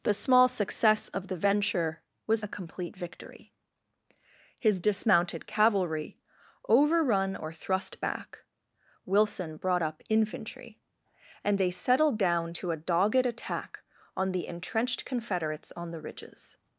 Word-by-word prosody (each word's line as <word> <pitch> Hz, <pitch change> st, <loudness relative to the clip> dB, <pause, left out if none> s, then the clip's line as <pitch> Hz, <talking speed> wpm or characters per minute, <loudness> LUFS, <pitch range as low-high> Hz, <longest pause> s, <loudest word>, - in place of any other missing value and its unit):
The 210 Hz, -, +2 dB
small 255 Hz, +5 st, +6 dB
success 215 Hz, -2 st, +3 dB
of 195 Hz, -1 st, -5 dB
the 185 Hz, -1 st, -4 dB
venture 200 Hz, -4 st, +1 dB, 0.2 s
was 220 Hz, -1 st, +2 dB
a -, -, -2 dB
complete 180 Hz, -2 st, -8 dB
victory. 175 Hz, -2 st, -11 dB, 1.1 s
His 210 Hz, -5 st, +3 dB
dismounted 180 Hz, -4 st, +2 dB
cavalry 190 Hz, -8 st, +1 dB, 0.5 s
overrun 240 Hz, -8 st, +3 dB
or 155 Hz, +1 st, -7 dB
thrust 190 Hz, +4 st, -2 dB
back, -, -, -5 dB, 0.7 s
Wilson 190 Hz, -5 st, +1 dB
brought 180 Hz, +1 st, 0 dB
up 155 Hz, -1 st, -4 dB
infantry, 220 Hz, +1 st, -2 dB, 0.6 s
and 205 Hz, -1 st, +2 dB
they 185 Hz, -2 st, +1 dB
settled 250 Hz, +8 st, +3 dB
down 170 Hz, -4 st, 0 dB
to 175 Hz, 0 st, -2 dB
a -, -, -1 dB
dogged 190 Hz, +10 st, +2 dB
attack 235 Hz, -1 st, -5 dB, 0.4 s
on 190 Hz, 0 st, 0 dB
the 180 Hz, -1 st, -3 dB
entrenched 225 Hz, +8 st, -2 dB
Confederates 180 Hz, -, -3 dB
on 170 Hz, -1 st, -7 dB
the 165 Hz, -2 st, -8 dB
ridges. -, -, -7 dB
195 Hz, 130 wpm, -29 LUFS, 175-220 Hz, 1.1 s, small